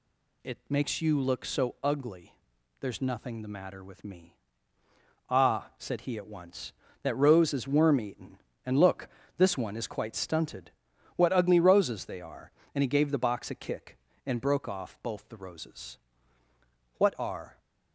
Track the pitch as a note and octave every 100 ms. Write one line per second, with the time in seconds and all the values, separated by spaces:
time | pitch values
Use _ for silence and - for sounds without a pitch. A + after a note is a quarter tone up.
0 | _ _ _ _ C3+ B2 _ C#3+ C#3+ -
1 | D#3+ D3 C3 B2+ - - B2 - C#3+ D3
2 | B2 F#2 F2+ _ _ _ _ _ C3+ A2+
3 | C3 A#2+ C3 A2+ G#2+ G2+ F#2+ F#2+ F#2+ F#2
4 | G#2 F2 E2 _ _ _ _ _ _ _
5 | _ _ _ B2+ C3 A2 - _ - A#2+
6 | - A2 G2+ G2+ E2+ - - _ _ _
7 | C#3 A#2+ C#3+ E3 D#3+ C3+ C#3 C#3+ D#3+ C#3
8 | G#2 - G2 - _ _ - C3+ E3+ -
9 | - _ _ - F#3 - A2 G#2+ - -
10 | A2+ - - D#3+ D#3+ G2+ - _ _ _
11 | _ - E3+ F#3 F3+ F3 F3 G3+ C#3+ G#2+
12 | - F#2+ E2+ C#2+ D2 _ _ C#3+ C3+ C#3+
13 | D3 C#3 A#2+ B2 - C3 - G2+ - -
14 | _ _ - B2 C3+ C#3+ - G2 F#2 -
15 | A#2+ G#2 _ G#2 F#2 E2+ - - - -
16 | _ _ _ _ _ _ _ _ _ _
17 | G3 - A#2 F2+ E2 _ _ _ _